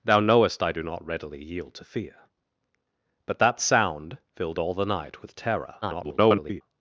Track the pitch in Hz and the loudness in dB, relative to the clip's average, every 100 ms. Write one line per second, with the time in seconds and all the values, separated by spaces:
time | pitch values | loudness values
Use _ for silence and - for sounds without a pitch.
0 | - 107 107 120 101 - 87 82 80 85 | 4 4 6 6 4 2 -4 -4 -8 -10
1 | 78 82 76 71 76 87 78 - - 123 | -8 -8 -8 -12 -10 -10 -10 -16 -10 -10
2 | 90 _ _ _ _ _ _ _ _ _ | -10 _ _ _ _ _ _ _ _ _
3 | _ _ - 98 113 120 - 120 98 76 | _ _ -10 2 2 2 2 2 2 -2
4 | 78 - _ _ 82 82 85 92 98 92 | -12 -16 _ _ -6 -4 -4 -2 -2 -4
5 | 73 - - - 117 101 64 - 104 85 | -6 -16 -20 -10 -4 -4 -6 -10 -8 -8
6 | 76 78 110 101 76 98 _ _ | -6 2 4 4 0 -10 _ _